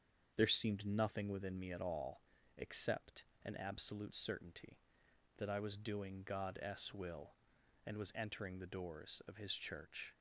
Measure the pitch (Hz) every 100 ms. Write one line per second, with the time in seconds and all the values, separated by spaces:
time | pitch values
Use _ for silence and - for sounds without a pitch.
0 | _ _ _ - 110 - 113 101 104 107
1 | 107 - 101 98 95 92 92 87 92 78
2 | 65 - - - - - - - - -
3 | - - - - - 107 98 101 - 104
4 | 104 - - 98 85 - - - - -
5 | - - _ - 104 101 104 101 107 104
6 | 98 95 95 98 95 - 101 98 - 101
7 | 87 80 71 - - - - - - 107
8 | 101 113 107 - 98 92 92 95 90 78
9 | - - - 98 101 - - 80 - -
10 | - -